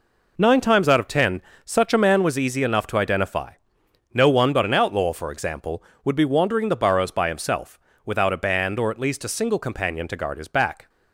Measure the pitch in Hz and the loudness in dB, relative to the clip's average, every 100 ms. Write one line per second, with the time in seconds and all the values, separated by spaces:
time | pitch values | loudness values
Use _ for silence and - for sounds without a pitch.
0 | _ _ _ - 214 262 226 214 147 131 | _ _ _ 0 4 4 4 2 4 2
1 | - 147 117 92 - - - - 226 226 | 2 0 0 -2 -10 -20 -2 0 2 2
2 | 196 196 175 131 131 131 131 110 - 110 | 4 4 2 0 -2 -2 0 0 0 -2
3 | 101 98 95 82 65 - _ _ _ _ | 0 0 0 -4 -8 -18 _ _ _ _
4 | _ 117 135 127 127 135 101 151 233 101 | _ 2 4 6 4 2 0 0 0 0
5 | 90 82 78 73 87 78 - 82 _ _ | 0 -2 -10 -6 -8 -6 -8 -10 _ _
6 | 135 139 131 143 190 226 220 135 107 92 | -4 0 0 2 0 -2 -2 0 2 2
7 | 92 - 85 78 - 113 - _ _ _ | 0 -2 -2 -2 -4 -6 -6 _ _ _
8 | - 104 98 92 98 92 95 104 110 110 | -6 0 0 0 -2 0 0 -2 -4 -2
9 | 131 139 120 - 226 214 120 - 90 82 | -6 -6 -8 -4 -2 -2 -4 -4 -4 -4
10 | 82 90 78 71 78 139 110 - - _ | -8 -6 -6 -8 -4 -2 -2 -4 -20 _
11 | _ | _